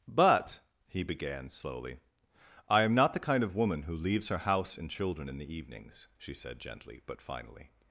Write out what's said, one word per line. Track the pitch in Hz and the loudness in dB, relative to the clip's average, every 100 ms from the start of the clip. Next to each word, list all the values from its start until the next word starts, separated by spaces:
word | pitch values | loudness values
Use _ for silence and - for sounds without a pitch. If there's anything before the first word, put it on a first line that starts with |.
| - | -2
"But," | - 185 104 - - _ _ _ | 6 8 6 2 -14 _ _ _
he | 95 | -4
began | 87 78 71 69 65 | -2 -2 -4 -6 -6
slowly. | - 76 62 62 62 _ _ _ _ - - _ | -8 -6 -8 -8 -12 _ _ _ _ -20 -20 _
"I | 107 | 4
am | 110 | 6
not | 120 151 | 6 6
the | 180 | 4
kind | - 135 | 0 2
of | 107 | 2
woman | 95 113 78 | 2 2 0
who | 73 | -4
leaves | 82 87 104 - | -2 0 0 0
her | 90 | -2
house | 101 95 90 - | 2 0 0 -8
and | 80 | -10
children | - 95 80 69 | -4 -2 -2 -6
in | 69 | -8
the | 73 | -8
evenings," | 82 65 57 52 - - _ | -10 -10 -16 -14 -16 -16 _
she | - | -10
said | - 65 60 | -8 -8 -10
gently, | 64 55 - 57 | -12 -12 -14 -14
but | - 60 | -12 -12
finally. | - 64 60 - 69 _ _ | -8 -10 -10 -18 -20 _ _